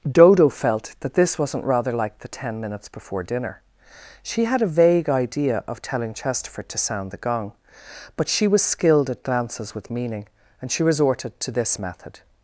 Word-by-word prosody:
Dodo 170 +2 +9
felt 115 -5 -3
that 135 - -6
this 180 -1 +3
wasn't 150 -3 -3
rather 125 -1 0
like 110 -2 -4
the - - -13
ten 115 -4 -8
minutes 105 -2 -9
before 95 -1 -8
dinner. 120 +6 -6 0.6
She 230 - -1
had 255 +2 0
a 225 - +3
vague 170 -1 +4
idea 130 -1 0
of 120 - -9
telling 120 -4 -5
Chesterford 130 -3 -5
to - - -9
sound 95 -2 -2
the 100 - -11
gong, 115 -3 -4 0.6
but - - -1
she 210 - +3
was 205 0 +4
skilled 150 -6 +3
at 125 - -9
glances 120 -4 -4
with 110 +1 -11
meaning, 115 -3 -6 0.3
and 130 -1 -9
she - - +1
resorted 150 -6 +1
to 130 - -3
this 120 -3 0
method. 90 -4 -11
125 Hz, 185 wpm, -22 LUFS, 110-150 Hz, 0.6 s, Dodo